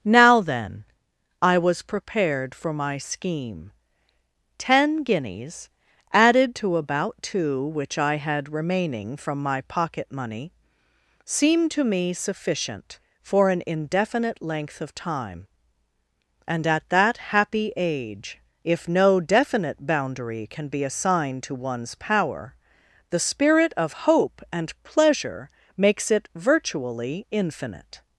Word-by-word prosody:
Now, 240 +2 +9
then, 110 - -6 0.6
I 180 0 +6
was 175 0 +1
prepared 175 - -2
for 165 -2 -5
my 145 -1 -4
scheme. 125 - -7 0.9
Ten 295 +4 +4
guineas, 140 - -4 0.4
added 240 +4 +7
to 185 -5 -1
about 150 +8 -3
two 145 -9 -2
which 150 -1 -5
I 150 0 +1
had 150 -1 -4
remaining 155 - -3
from 145 -1 -6
my 135 -1 -2
pocket 165 +2 -4
money, 130 - -9 0.7
seemed 325 +2 +3
to 295 - 0
me 180 -6 -1
sufficient 195 +3 -5 0.2
for 195 -1 +3
an 180 -2 0
indefinite 200 - -2
length 155 -2 -7
of 155 -4 -9
time; 115 - -8 1.0
and 165 -1 -2
at 155 -1 +1
that 195 +6 +4
happy 210 +1 0
age, 135 - -5 0.2
if 170 +1 -1
no 190 +2 +5
definite 190 - +1
boundary 130 -8 -3
can 150 -2 -10
be 145 0 -4
assigned 140 -2 -1
to 140 - -8
one's 125 -2 -7
power, 205 - -1 0.5
the 175 0 -1
spirit 315 - +4
of 165 - -4
hope 315 - +3
and 170 -2 -5
pleasure 300 - +1 0.3
makes 200 +3 +2
it 215 -1 +1
virtually 160 - -1
infinite. 195 -8 -6
165 Hz, 120 wpm, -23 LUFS, 140-205 Hz, 1.0 s, Now